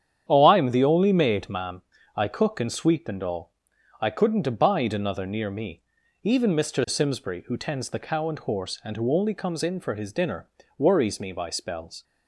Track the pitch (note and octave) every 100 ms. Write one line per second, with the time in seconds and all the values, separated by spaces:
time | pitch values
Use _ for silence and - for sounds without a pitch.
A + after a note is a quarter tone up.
0 | _ _ - C#3+ D3+ G3 C3 B2 C3+ E3+
1 | G3 F#3 C3 G2+ - F#2 F#2 F#2 _ _
2 | _ - G#2 - G#3+ - A#2 - D#3+ D#3+
3 | - G2 F2+ F2 - _ _ _ _ _
4 | A2 - A3 G#3+ C3+ A2 E3 F#3+ A#2 G#2
5 | G2+ F#2+ F#2+ G#2+ G#2 G2 F#2 - _ _
6 | _ _ F#3+ B3+ A#3 D#3 D3+ - B2 -
7 | D3 B2+ - F2+ - A#2+ - C#3 A2+ A2+
8 | - D#3 D#3+ D3+ - G2+ F#2 - A2+ G#2
9 | A#2+ D#3+ G#3+ G3+ F#3 D#3+ E3 F#3 - G#2
10 | G2+ - E3 E2+ - _ _ - D3 F#3+
11 | A2 - G2 F2+ E2+ - - E2 E2+ -
12 | _ _